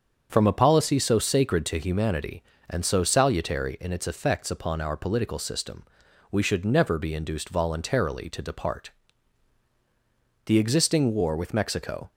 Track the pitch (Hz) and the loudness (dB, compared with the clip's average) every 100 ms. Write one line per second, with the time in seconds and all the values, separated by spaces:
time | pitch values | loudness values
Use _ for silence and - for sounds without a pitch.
0 | _ _ _ 113 104 95 131 156 - 139 | _ _ _ 4 4 6 6 6 4 0
1 | - 110 - 139 135 87 76 82 80 92 | 2 2 2 2 2 0 -2 -4 -2 0
2 | 110 80 - - _ _ - 87 - 95 | 0 -2 -6 -14 _ _ -8 -4 0 0
3 | 87 131 135 92 - 69 67 80 90 87 | 2 4 4 2 -2 -4 -4 -6 -6 -6
4 | - - 147 104 - 87 87 80 78 80 | -6 -4 -2 -2 -4 -6 -4 -2 -4 -4
5 | 92 117 - 80 - 55 - 50 - _ | -2 -2 -2 -6 -6 -8 -8 -14 -18 _
6 | _ _ _ 98 104 98 101 147 156 80 | _ _ _ 0 2 0 2 2 2 0
7 | 80 78 80 78 - 92 82 80 - 131 | -2 -4 -6 -6 -4 -2 0 -2 -2 -2
8 | 82 65 - - 71 - - - - _ | -2 -4 -10 -10 -10 -6 -6 -6 -12 _
9 | _ _ _ _ _ _ _ _ _ _ | _ _ _ _ _ _ _ _ _ _
10 | _ _ _ _ - 110 110 151 - 160 | _ _ _ _ 2 4 4 2 4 2
11 | 131 107 82 78 87 110 98 85 - 50 | 2 2 0 0 -2 -2 -2 -4 -6 -10
12 | - | -10